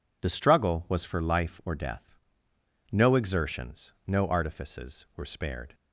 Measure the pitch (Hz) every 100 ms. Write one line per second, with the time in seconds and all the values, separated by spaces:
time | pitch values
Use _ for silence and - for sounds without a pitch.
0 | _ _ 92 - 139 156 101 82 - 90
1 | - 87 82 85 82 - - 78 71 57
2 | _ _ _ _ _ _ _ _ _ 101
3 | 123 131 101 92 76 - 64 - - _
4 | - 98 98 87 78 - 69 - 64 -
5 | - - 76 - 76 64 60 - _